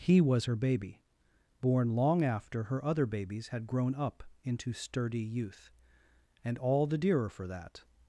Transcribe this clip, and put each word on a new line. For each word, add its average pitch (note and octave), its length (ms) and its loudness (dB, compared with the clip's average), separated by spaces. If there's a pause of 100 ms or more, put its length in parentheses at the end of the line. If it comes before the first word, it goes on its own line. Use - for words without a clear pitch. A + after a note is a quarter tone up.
He F3+ 180 6
was B2+ 260 4
her B2 120 0
baby, G#2+ 460 -2 (580)
born B2+ 340 2
long D3+ 300 4
after A2+ 400 -2
her C3 220 -4
other D#3 200 2
babies G#2 440 -6
had A2+ 180 -8
grown B2+ 260 0
up C#3+ 300 -4 (200)
into B2 280 -4
sturdy A#2 520 -4
youth, A2 480 -8 (680)
and A#2+ 160 -4
all C#3 300 2
the D#3 100 0
dearer D3+ 300 2
for F#2+ 200 -10
that. F2+ 360 -12 (240)